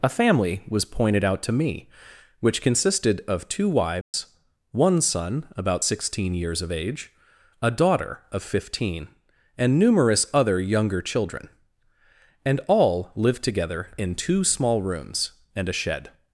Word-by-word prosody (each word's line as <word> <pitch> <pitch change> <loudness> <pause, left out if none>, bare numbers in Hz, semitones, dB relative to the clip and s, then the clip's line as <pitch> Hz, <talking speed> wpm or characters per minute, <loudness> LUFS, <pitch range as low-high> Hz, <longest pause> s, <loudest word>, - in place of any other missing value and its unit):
A 130 - +5
family 105 - +2
was 105 -3 0
pointed 105 -2 +1
out 95 -1 0
to - - -2
me, 145 +5 -2 0.5
which 115 -1 +2
consisted 125 - +2
of 90 -3 -3
two 205 0 0
wives, 90 - -2 0.4
one 170 - +4
son 115 - 0
about 95 -2 0
sixteen 90 -3 -1
years 85 0 -3
of 85 -1 -7
age, 80 -2 -6 0.5
a 115 - +2
daughter 170 +8 +1
of - - -5
fifteen, 80 -3 -4 0.5
and 125 +4 +3
numerous 170 - +5
other 130 -10 +3
younger 105 -1 0
children; - - -4 1.0
and 135 0 +1
all 90 - +4
lived 120 +2 +1
together - - -3
in 90 -4 -4
two 185 - 0
small 120 - +3
rooms 85 -9 -3 0.2
and - - -4
a - - -2
shed. - - -4
110 Hz, 145 wpm, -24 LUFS, 90-140 Hz, 1.0 s, A